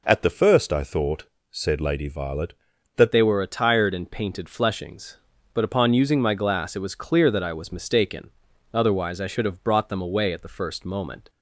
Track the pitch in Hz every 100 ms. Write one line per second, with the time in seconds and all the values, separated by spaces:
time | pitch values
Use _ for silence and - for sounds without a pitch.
0 | - 104 87 - 190 170 - 76 73 82
1 | 73 78 - _ _ - - 76 73 71
2 | 71 71 69 69 85 _ _ _ _ -
3 | 117 117 110 101 95 - 117 117 104 90
4 | 87 - 101 92 85 - 113 104 67 87
5 | - - _ _ _ - 107 127 120 120
6 | 139 147 117 101 104 95 78 101 98 -
7 | - 165 156 101 87 80 - 87 - 117
8 | 101 80 - _ _ _ _ 117 113 98
9 | 87 87 95 - 107 90 - 107 - 95
10 | 87 101 104 82 - - 87 - 87 98
11 | 80 53 - _